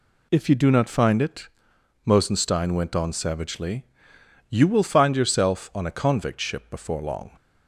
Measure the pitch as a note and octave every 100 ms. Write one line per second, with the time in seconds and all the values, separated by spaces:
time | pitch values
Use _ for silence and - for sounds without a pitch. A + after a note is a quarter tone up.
0 | _ _ _ D#3+ - - C#3 B2+ A2+ -
1 | A2+ G#2+ D3 - - _ _ _ _ _
2 | - G#2 - G2+ - F2 F2 F2 E2+ F2
3 | E2 - E2+ D#2+ D#2+ - E2+ A#2+ - _
4 | _ - _ _ _ G#2+ D#3+ A3+ F#3 D#3
5 | C#3+ C3 A#2+ - F#2+ F#2 - G2+ E2+ -
6 | C#3 C3 D2+ - - - _ - - D#2
7 | D2+ G#1+ - _ _ _